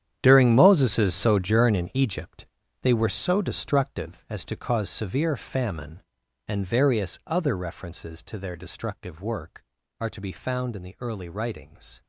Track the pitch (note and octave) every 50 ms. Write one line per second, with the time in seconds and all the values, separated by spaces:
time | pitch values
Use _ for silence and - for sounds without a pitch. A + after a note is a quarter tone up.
0 | _ _ _ _ - B2+ C3+ C3+ B2+ A#2+ A#2 A#2+ D3+ G3 G3 D3+ C3+ A2+ - -
1 | G#2+ F#2+ - - - A#2 G#2+ G2 F2 G2 A2 A2+ A#2+ A#2+ G#2+ F#2 F2 - - C3+
2 | C3+ A2 - - E2+ _ _ - - _ _ _ _ _ _ _ - C3 B2 A2
3 | A2+ G#2 - - - - F3+ G#3 F#3 C3 G2+ - - - C#3+ C#3 B2+ - _ -
4 | E2 E2+ F#2+ - _ _ A2 G2 - - A2 - - - A#2+ A2 G2+ - - -
5 | A2+ F#2+ G2+ C#3 D#3+ E3 D3 - - - - C3 B2+ G#2+ F2 D#2 D2+ D2 D#2+ -
6 | _ _ _ _ _ _ _ _ _ - G#2+ G2+ G2 F2+ A#2 B2 C#3+ C#3+ B2 A2
7 | G2 - - - _ - D3+ F3+ D#3+ D3 G#2+ F2+ F2+ F2 - - - F2 E2 -
8 | - E2 D#2+ - - - - G2+ F#2+ F#2 F2 E2+ F2+ - - - - A2 G2+ _
9 | - F#2 D#2+ E2 F#2 A2+ A2+ F2+ D#2 - _ - _ _ _ _ _ _ _ _
10 | A2+ A2 - - G2 F#2+ F2 - - C3 B2+ B2+ B2+ B2 G#2+ F#2+ F2+ F#2 F#2 _
11 | B2 A#2+ A2+ G2 F2+ E2+ E2 G2+ A2+ A#2+ G#2+ - C#2+ - - - - - - -
12 | _